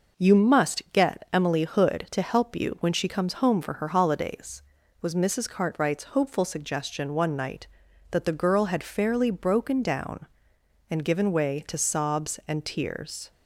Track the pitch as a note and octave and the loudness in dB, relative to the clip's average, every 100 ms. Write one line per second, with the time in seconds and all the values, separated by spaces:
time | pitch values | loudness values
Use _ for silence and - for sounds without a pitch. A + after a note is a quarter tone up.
0 | _ _ F#3 G3+ G#3+ C#4 F3+ - - - | _ _ 6 8 8 6 4 -4 -2 2
1 | F3 - - F3+ F3+ E3 D#3+ - F3+ - | 2 0 -2 2 2 2 2 4 4 2
2 | - - F3+ A#3 A#3+ E3 - - F3 E3+ | -4 -4 0 0 0 -4 -6 -2 -2 -2
3 | F#3 - F3+ - C4 G#3 - - D3+ F3 | -4 -2 -4 2 2 2 -2 -8 -2 2
4 | F3 D3 - - - - - _ _ _ | 2 2 -2 -8 -16 -18 -20 _ _ _
5 | E3+ F3 F#3+ B3+ A3+ - F3 - D3+ D3 | -4 0 0 -2 -6 -4 -4 0 -2 -2
6 | - - - - F3+ D#3 D3 C#3 - - | -2 -2 0 -2 -2 -4 -6 -6 -6 -8
7 | C#3+ D3 E3+ C#3+ C3 - - - _ _ | -4 0 0 0 -6 -8 -18 -20 _ _
8 | - F3 F3 D#3 F3+ G3 G#3 F3 - - | -4 -2 -2 0 2 2 2 -2 -4 -2
9 | G#3 A#3+ B3 F#3 F#3 G#3+ - C4+ A3 C3+ | -2 2 0 0 0 0 0 -2 0 -4
10 | - - - _ _ _ _ _ _ D#3 | -6 -12 -14 _ _ _ _ _ _ -4
11 | D3+ E3 G3+ E3 D3 C#3+ - D3+ - D#3+ | 0 0 2 2 0 -4 -8 -4 -2 -2
12 | D3+ D3+ D3+ - - D#3 - - C3+ - | 0 -2 -4 -10 -6 -6 -4 -6 -6 -6
13 | D#3 - - _ | -10 -12 -14 _